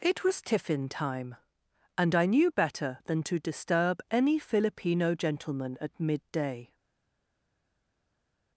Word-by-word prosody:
It 360 +2 +1
was 375 +1 +2
tiffin 160 - -1
time, 130 -4 -5 0.6
and 175 -1 +3
I 170 0 +6
knew 280 - +6
better 145 - -1
than 160 -1 0
to 170 +3 -1
disturb 170 +2 0
any 270 +7 +4
Filipino 175 - +1
gentleman 145 -5 -3
at 150 - -6
midday. 145 -5 -3
165 Hz, 110 wpm, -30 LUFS, 145-200 Hz, 0.6 s, I